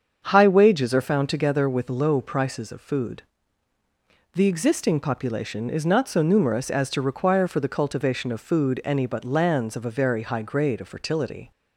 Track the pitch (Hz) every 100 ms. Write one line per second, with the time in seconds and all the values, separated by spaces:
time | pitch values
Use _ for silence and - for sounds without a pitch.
0 | _ _ - 196 202 185 214 165 123 131
1 | - 143 139 147 147 143 139 127 120 127
2 | 151 143 - 139 131 - 110 - - 143
3 | 117 113 _ _ _ _ _ _ _ _
4 | _ _ _ 170 196 165 233 - - 151
5 | 147 123 127 110 110 104 120 160 160 208
6 | 269 180 156 208 139 110 - 139 135 -
7 | 135 - 185 190 180 156 131 - 143 139
8 | 135 123 127 113 - 165 135 127 - 143
9 | 123 113 117 147 175 147 113 120 117 110
10 | 131 113 110 117 110 143 147 107 98 -
11 | - 156 131 95 - _ _